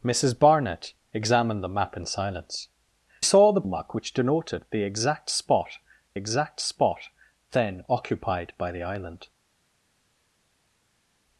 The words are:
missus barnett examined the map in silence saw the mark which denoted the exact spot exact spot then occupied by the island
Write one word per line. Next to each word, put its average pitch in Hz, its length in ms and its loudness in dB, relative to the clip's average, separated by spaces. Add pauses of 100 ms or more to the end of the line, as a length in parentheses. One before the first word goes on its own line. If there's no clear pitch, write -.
missus 123 300 2
barnett 143 600 4 (200)
examined 113 500 0
the 92 60 -6
map 95 260 -2
in 85 120 -10
silence - 640 -8 (520)
saw 202 320 8
the 190 120 2
mark - 300 -6
which - 180 -6
denoted 135 560 0
the 107 140 -2
exact 110 480 -4
spot - 480 -2 (340)
exact 110 480 -4
spot - 480 -2 (420)
then 98 380 0
occupied 92 680 -2
by 87 140 -4
the 87 120 -8
island 90 440 -8 (2000)